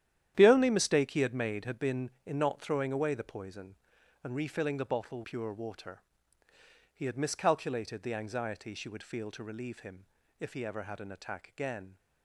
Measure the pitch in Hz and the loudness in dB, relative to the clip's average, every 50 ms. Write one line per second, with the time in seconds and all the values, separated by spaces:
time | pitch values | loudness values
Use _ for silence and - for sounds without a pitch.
0 | _ _ _ _ _ _ _ - 202 214 254 262 - 247 226 - - - - 147 | _ _ _ _ _ _ _ 10 12 12 12 10 8 4 4 2 4 4 4 4
1 | 139 - - 156 135 123 120 127 117 110 104 104 104 123 127 - 147 135 131 127 | 4 2 2 0 0 2 0 -2 -2 -2 -2 -4 -6 -6 -6 -2 -2 -2 0 -2
2 | 127 123 _ _ _ - 143 143 151 143 - - - - 156 143 135 135 135 139 | -4 -6 _ _ _ -6 -2 0 0 0 0 -4 -4 -2 0 0 0 0 0 0
3 | 156 151 143 117 - - - 110 95 95 92 104 95 95 98 _ _ _ _ _ | 0 0 -2 -4 -6 -10 -10 -10 -10 -10 -12 -12 -14 -14 -18 _ _ _ _ _
4 | _ _ _ _ - 135 123 139 156 143 - 165 156 147 143 135 131 - 131 117 | _ _ _ _ -10 -6 -4 -4 -4 -4 -2 -2 -2 0 0 -2 -2 -2 -2 -2
5 | 110 - 135 120 113 - - 120 113 110 104 107 113 113 95 - - 92 90 - | -2 -6 -10 -10 -10 -8 -6 -6 -4 -6 -6 -6 -8 -8 -8 -10 -12 -14 -14 -14
6 | _ _ _ _ _ _ _ _ _ _ _ - - - - - _ _ _ _ | _ _ _ _ _ _ _ _ _ _ _ -20 -20 -20 -20 -20 _ _ _ _
7 | 147 127 120 131 147 147 - - - 175 160 - - 160 127 117 107 - 117 104 | -6 -6 -2 -2 -4 -4 -4 2 4 4 4 4 0 -4 -4 -4 -4 -6 -10 -8
8 | - 123 113 107 107 104 107 123 117 110 104 - - 110 101 - - 117 101 104 | -6 -4 -4 -4 -4 -4 -4 -4 -4 -4 -6 -6 -10 -12 -10 -10 -10 -10 -10 -12
9 | - - - 117 107 104 - - 113 107 110 113 123 123 113 - - 104 95 90 | -10 -8 -8 -6 -6 -8 -8 -10 -10 -10 -8 -8 -8 -10 -10 -10 -12 -14 -14 -14
10 | 95 _ _ _ _ _ _ _ 156 143 - 143 120 107 101 107 98 101 104 - | -20 _ _ _ _ _ _ _ -12 -8 -6 -6 -6 -4 -4 -6 -6 -6 -8 -10
11 | 107 98 95 - - - 104 87 - - _ - 139 135 120 104 95 95 95 _ | -8 -12 -12 -12 -8 -10 -10 -10 -10 -18 _ -6 -6 -6 -6 -8 -10 -14 -20 _
12 | _ _ _ _ | _ _ _ _